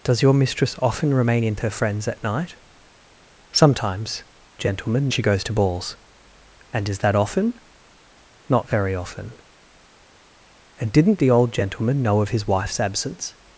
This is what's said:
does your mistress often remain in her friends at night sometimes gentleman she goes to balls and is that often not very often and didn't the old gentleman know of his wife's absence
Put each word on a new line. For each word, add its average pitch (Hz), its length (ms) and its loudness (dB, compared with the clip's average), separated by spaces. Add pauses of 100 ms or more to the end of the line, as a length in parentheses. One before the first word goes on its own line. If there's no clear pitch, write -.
does 123 200 0
your 135 100 6
mistress 135 460 0
often 139 340 0
remain 120 300 2
in 110 180 0
her 110 100 -2
friends 107 360 -4
at - 160 -6
night 117 320 -4 (960)
sometimes 110 720 2 (360)
gentleman 113 520 -2
she 120 120 -2
goes 101 220 2
to 107 100 -4
balls 92 440 -2 (760)
and 101 160 -4
is 98 120 -4
that 104 160 2
often 190 440 0 (880)
not 127 220 0
very 98 260 0
often 98 380 -10 (1500)
and 110 120 -4
didn't 175 280 4
the 131 100 4
old 120 220 4
gentleman 113 500 -2
know 104 200 2
of 101 80 -2
his 107 180 -2
wife's 95 320 -2
absence 117 560 -6 (220)